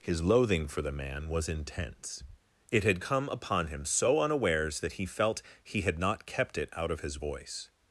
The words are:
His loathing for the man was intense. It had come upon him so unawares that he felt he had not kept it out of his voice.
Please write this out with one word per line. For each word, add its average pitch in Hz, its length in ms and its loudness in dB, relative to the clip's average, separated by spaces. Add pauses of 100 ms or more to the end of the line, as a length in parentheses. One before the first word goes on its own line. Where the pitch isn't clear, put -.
His 82 220 0
loathing 98 440 6
for 76 140 -4
the 71 100 -2
man 71 380 -6
was 82 180 0
intense. - 760 -8 (480)
It 107 120 4
had 92 180 4
come 135 280 0
upon 87 380 0
him 73 180 -6
so 131 360 4
unawares 92 600 2
that 82 120 -4
he 98 120 -4
felt 107 380 0 (200)
he - 180 -2
had 90 180 0
not 95 280 -2
kept - 300 -2
it 73 160 -2
out 82 180 -2
of 80 100 -2
his 73 160 -6
voice. - 560 -8 (200)